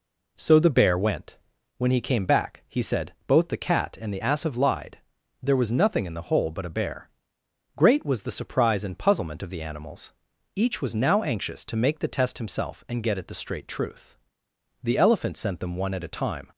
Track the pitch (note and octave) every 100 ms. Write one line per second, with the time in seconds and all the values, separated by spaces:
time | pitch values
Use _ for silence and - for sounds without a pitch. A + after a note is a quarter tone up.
0 | _ _ _ - - D#3 D#3+ C3 G2 F2+
1 | G#2 D#2+ - - _ _ _ _ B2+ B2+
2 | - A#2+ F2+ C3+ - - _ B2+ A#2 G2+
3 | D#2 - - C#3+ E3+ - - D3+ D2+ -
4 | G#2+ G2 A#2 D3 D#3 A#2+ C3+ E2 - -
5 | _ _ _ _ B2 C3+ A2 B2 G#3 C#3
6 | F#2 E2 - D3 E2 D#2+ F2 G2 F#2 C2+
7 | - _ _ _ _ _ _ - E3+ D4
8 | C#3+ B2+ - - - - A#2 G#2 G2+ F2+
9 | - F3+ E2 D#2 F2+ F2 D#2 D2+ D2+ D#2+
10 | - _ _ _ _ - A#3+ - B2 G#2+
11 | C3+ G3+ E3+ A2 - - - A2+ B2 D#3+
12 | D#3+ - B2+ - A2 - D#2 - - A#2+
13 | A2 G2 - F#2+ - E2+ - - A#2 -
14 | - _ _ _ _ _ _ _ A#2 A#2+
15 | F#3 A3+ G#2 F2 G#2 F2 F2+ F2 F#2+ F#2+
16 | D#2+ - B2+ D2+ -